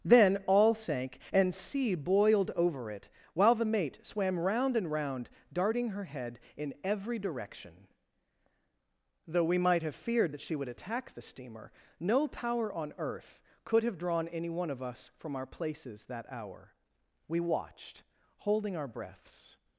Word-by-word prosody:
Then 210 -5 +9
all 205 +4 +8
sank, 130 - -4
and 190 -1 +5
sea 265 -3 -1
boiled 195 +5 +4
over 165 -10 0
it, 105 -2 -10 0.2
while 200 +8 +7
the 230 -1 0
mate 210 - 0
swam 190 -4 -1
round 235 +9 +2
and 185 -9 0
round, 140 -5 -3 0.2
darting 225 +7 +1
her 200 -1 -5
head 125 -6 -7 0.2
in 145 -1 -5
every 210 +4 -1
direction. 100 - -8 1.4
Though 170 +1 +2
we 175 +2 +3
might 180 -2 +4
have 155 -3 -4
feared 230 -10 +1
that 145 - -9
she 160 - -4
would 140 -3 -4
attack 230 - -6
the - - -12
steamer, 115 -4 -13 0.3
no 245 - +3
power 235 -5 -2
on 155 -2 -5
earth - - -7 0.2
could 225 0 +4
have 235 -7 -1
drawn 170 -1 -1
any 170 0 -4
one 170 -1 -2
of 130 -2 -5
us 125 -1 -8
from 150 -4 -7
our 130 0 -4
places 150 -11 -7
that 120 0 -9
hour. 105 -7 -11 0.5
We 165 +2 0
watched, 170 -1 -4 0.3
holding 210 -2 0
our 145 -3 -4
breaths. 115 - -12
175 Hz, 160 wpm, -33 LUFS, 140-210 Hz, 1.4 s, Then